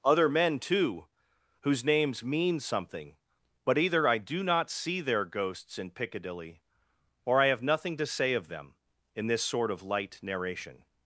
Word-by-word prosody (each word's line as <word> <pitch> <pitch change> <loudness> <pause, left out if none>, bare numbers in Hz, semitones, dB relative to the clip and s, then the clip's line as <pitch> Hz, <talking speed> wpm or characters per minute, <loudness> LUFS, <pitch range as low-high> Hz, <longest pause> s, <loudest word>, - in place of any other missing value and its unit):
Other 155 0 +6
men, 160 -1 +3
too, 175 - 0 0.6
whose 140 -4 +1
names 150 -6 +2
mean 160 +6 0
something, 75 - -6 0.5
but - - +3
either 165 -1 +4
I 120 - +5
do 150 - -5
not 170 -3 +2
see 180 +3 -3
their 125 - +1
ghosts 95 0 -6
in 90 - -8
Piccadilly, 85 -2 -9 0.6
or 125 +2 +4
I 135 - +7
have 130 -3 +3
nothing 155 +4 0
to 150 -1 -2
say 130 -1 +1
of 105 -9 -2
them - - -13 0.4
in 110 +1 -4
this 115 -1 +1
sort 115 -1 0
of - - -6
light 100 0 -4
narration. 90 -8 -6
130 Hz, 170 wpm, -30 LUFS, 95-155 Hz, 0.6 s, I